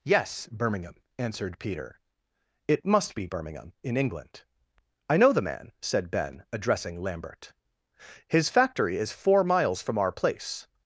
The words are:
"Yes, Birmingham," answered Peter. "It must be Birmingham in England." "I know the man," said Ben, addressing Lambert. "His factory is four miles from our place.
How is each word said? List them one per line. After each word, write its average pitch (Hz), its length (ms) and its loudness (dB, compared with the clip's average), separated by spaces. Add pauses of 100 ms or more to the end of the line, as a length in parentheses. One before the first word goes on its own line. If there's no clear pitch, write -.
"Yes, 156 480 0
Birmingham," 104 440 -2 (240)
answered 107 400 -4
Peter. 71 400 -6 (680)
"It 151 160 2
must 202 300 2
be 98 140 -6
Birmingham 80 460 -8 (100)
in 123 140 -2
England." 98 480 -4 (640)
"I 156 100 4
know 247 140 8
the 165 120 2
man," 76 360 -8
said 92 300 -2
Ben, 76 420 -4
addressing 98 480 -2
Lambert. 87 540 -8 (720)
"His 160 220 2
factory 120 480 2
is 107 140 -4
four 196 320 4
miles 175 400 2
from 113 160 -2
our 95 120 2
place. - 540 -4 (200)